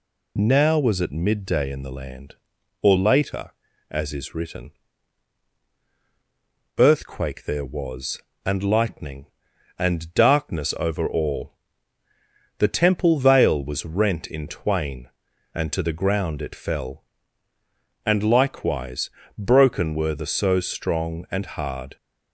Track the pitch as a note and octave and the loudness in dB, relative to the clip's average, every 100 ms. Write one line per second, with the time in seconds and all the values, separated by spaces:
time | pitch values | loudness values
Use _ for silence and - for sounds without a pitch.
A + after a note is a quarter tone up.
0 | _ _ _ - G#2+ C3+ D#3 D#3+ C3+ F#2 | _ _ _ 0 2 4 4 2 2 0
1 | F2+ D#2 F2+ G#2+ F#2+ D#2+ C#2 C2+ C2 C2 | -2 0 0 0 0 -2 -2 -6 -8 -8
2 | C2+ C2 C#2 - _ _ _ _ G#2 F#2+ | -10 -12 -16 -20 _ _ _ _ 4 4
3 | G2 C#3 C#3+ A1+ - _ _ _ _ D#2 | 4 2 0 -8 -12 _ _ _ _ -6
4 | D2+ C#2+ - E2 E2 - B1 _ _ _ | -4 -6 -6 -6 -6 -8 -14 _ _ _
5 | _ _ _ _ _ _ _ _ _ _ | _ _ _ _ _ _ _ _ _ _
6 | _ _ _ _ _ _ _ - D#3 D#3 | _ _ _ _ _ _ _ 4 4 4
7 | - - D#2+ C#2+ - D2 C2+ C#2+ C2+ B1+ | -2 -4 -4 -4 -4 -4 -4 -6 -6 -8
8 | C2+ - _ _ G2 G2 G2 A2 A2+ - | -10 -12 _ _ -4 0 2 2 0 -4
9 | D2+ C2+ C#2 _ _ _ _ - F2+ E2+ | -12 -12 -16 _ _ _ _ -2 0 0
10 | E2 - A#2 C#3+ - D#2+ D2 - E2 D#2+ | -2 4 4 4 0 -6 -6 -4 -4 -2
11 | D#2+ D#2+ D#2 C2+ C2+ _ _ _ _ _ | -2 0 -2 -4 -8 _ _ _ _ _
12 | _ _ _ _ _ _ G2+ - F3 F#3 | _ _ _ _ _ _ 0 4 2 4
13 | F3 D#3 C3 C3+ A2 D2+ C2+ D2 D#2+ E2+ | 2 4 4 6 4 2 -2 -6 -4 0
14 | G#2+ E2+ - D#2 C#2+ - - F#2+ D2 C2 | 0 0 -4 -8 -8 -4 -2 0 -2 -8
15 | B1 _ _ _ _ - D#2+ - E2 D#2+ | -14 _ _ _ _ -6 -4 -2 -4 -2
16 | F#2+ G2+ F2 D2 D2 - - D#2 C2 C#2+ | 0 0 -2 -4 -8 -8 -4 -4 -4 -10
17 | _ _ _ _ _ _ _ _ _ _ | _ _ _ _ _ _ _ _ _ _
18 | - G#2+ G#2+ A#2+ C#3 - E2+ C#2+ B1+ B1+ | 0 2 4 4 2 -2 -4 -2 -6 -8
19 | - - - - G2+ C3 C3+ - D#2+ D#2 | -10 -12 -20 -10 4 6 6 4 -2 0
20 | D#2 D2 D2+ - G2 F#2 - - F#2 E2 | -2 -2 -6 -2 2 2 0 -6 -2 -2
21 | E2 E2 - F#2+ - - C#2+ C2 C2 - | -2 -6 -6 -6 -6 -6 -6 -6 -10 -16
22 | _ _ _ | _ _ _